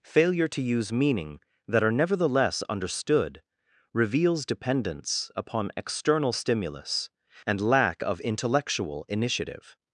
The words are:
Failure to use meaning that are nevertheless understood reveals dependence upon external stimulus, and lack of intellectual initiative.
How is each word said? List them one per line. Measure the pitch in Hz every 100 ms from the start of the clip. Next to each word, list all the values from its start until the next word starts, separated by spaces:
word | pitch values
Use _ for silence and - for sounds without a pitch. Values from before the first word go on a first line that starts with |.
Failure | - 151 170 180 160
to | -
use | 127 120 107
meaning | 117 143 113 76 76 _ _ -
that | 113
are | 110
nevertheless | 117 170 190 160 131 113 -
understood | - 101 92 - - 147 78 73 _ _ _ _ _
reveals | 113 113 135 175 165
dependence | - 113 127 135 101 73 65 - -
upon | - - 113 101
external | - - - - 156 135
stimulus, | 113 - 113 85 71 - - - _ _ -
and | - 101
lack | 107 135 107 82
of | - 92
intellectual | 120 110 120 139 - - 85 73 -
initiative. | 104 120 - 73 - - _ _